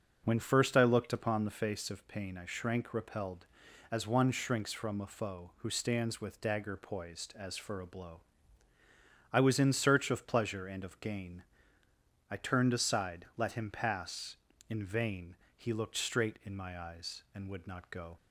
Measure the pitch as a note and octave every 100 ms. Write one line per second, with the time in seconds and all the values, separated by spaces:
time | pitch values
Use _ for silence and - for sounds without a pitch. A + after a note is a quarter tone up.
0 | _ _ - A2+ - C3+ C3 C3+ B2 A#2+
1 | - A2+ A#2 A2 G#2+ - A2 G#2 - G2+
2 | - G#2+ G2 F2+ E2+ - A#2+ A#2 A#2 A2+
3 | - A2 F#2+ F2+ - - - - - A2+
4 | G#2 B2 C3 A#2 - A#2 G2+ - A2 G2+
5 | G2 - G#2 F#2 F2 _ A2+ - - A#2+
6 | A2+ - G#2 - A2 G#2+ G2+ G2 - G2
7 | E2+ E2+ - - G2 - - G2 F2+ F#2+
8 | F2 E2 _ _ _ - _ _ _ _
9 | _ _ _ B2 C3+ B2+ C#3 C3 - C#3
10 | - A#2+ - A#2+ G#2 G2 F#2 G2 F#2+ -
11 | A2 G2+ F2+ F2 - _ _ _ _ _
12 | _ _ _ G2+ - C3 B2 A#2+ - A2+
13 | F#2 E2+ - - A2 - G#2+ - A#2 F#2+
14 | F2+ - - - _ _ - A2 F#2+ A2
15 | A2+ F#2+ F2 F#2 _ _ A#2 A2 G#2+ -
16 | - B2+ A2 - G#2 G2 F#2 F2+ E2+ E2+
17 | E2+ - _ G2+ G2 G2 F#2 F2+ - F#2
18 | E2+ E2+ _